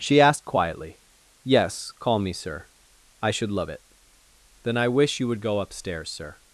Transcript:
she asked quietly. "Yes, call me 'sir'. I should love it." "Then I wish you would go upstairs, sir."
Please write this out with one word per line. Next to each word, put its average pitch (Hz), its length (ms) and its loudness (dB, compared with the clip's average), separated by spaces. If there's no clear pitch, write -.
she 143 180 4
asked 143 260 6
quietly. 80 520 -2
"Yes, 117 480 2
call - 260 -2
me 95 160 -2
'sir'. - 320 -10
I 110 80 0
should 104 220 -4
love 90 180 -4
it." 76 140 -14
"Then 120 160 -4
I 120 100 2
wish 143 320 2
you 127 80 -2
would 113 140 -4
go 104 180 -2
upstairs, 85 500 -8
sir." 73 280 -14